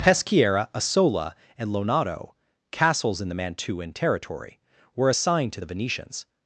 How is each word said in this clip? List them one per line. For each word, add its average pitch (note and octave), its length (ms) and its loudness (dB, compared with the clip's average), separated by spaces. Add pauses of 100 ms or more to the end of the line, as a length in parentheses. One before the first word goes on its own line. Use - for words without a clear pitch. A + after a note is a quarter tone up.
Peschiera, A2+ 720 4
Asola, G#2+ 640 0 (240)
and A2 100 -4
Lonato, G2+ 640 -2 (380)
castles B2 500 0
in F#2+ 80 -4
the F2 60 -6
Mantuan F2 580 -6
territory, E2+ 640 -4 (360)
were C3 160 4
assigned D3 420 0
to - 100 -10
the F2+ 60 -8
Venetians. - 640 -8 (180)